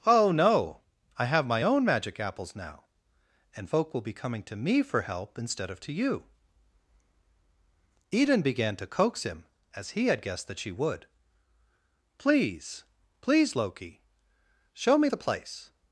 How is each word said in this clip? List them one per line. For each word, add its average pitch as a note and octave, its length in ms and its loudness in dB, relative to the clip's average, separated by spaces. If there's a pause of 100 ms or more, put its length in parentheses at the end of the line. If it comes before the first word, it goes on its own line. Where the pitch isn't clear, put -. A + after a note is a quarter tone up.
"Oh, A3 260 6
no! D#3+ 500 2 (360)
I A#2+ 80 0
have C#3+ 200 2
my A#2 200 0
own C4 220 4
magic B2 360 0
apples G2 340 -6
now, D#2+ 300 -14 (720)
and G2+ 120 -10
folk D#3+ 280 0
will B2 80 -4
be A2 100 -8
coming A2+ 320 -6
to - 120 -12
me F3 260 0
for B2 200 -2
help F#2 360 -8
instead A2+ 320 -6
of F#2 120 -12
to C#3+ 120 -10
you." A3 320 -4 (1900)
Idun C4 300 4
began A2+ 360 0
to F#2+ 100 -10
coax - 360 0
him, E2+ 220 -8 (280)
as - 180 -12
he A#3+ 160 0
had F3+ 140 2
guessed F#2 260 -8
that G2 120 -10
she G#2+ 120 -8
would: G#2+ 360 -4 (1080)
"Please, A3 680 0 (380)
please, D4 340 2
Loki, F#2+ 460 -4 (720)
show C4 240 4
me D4 100 4
the C4 120 0
place!" - 560 -6 (180)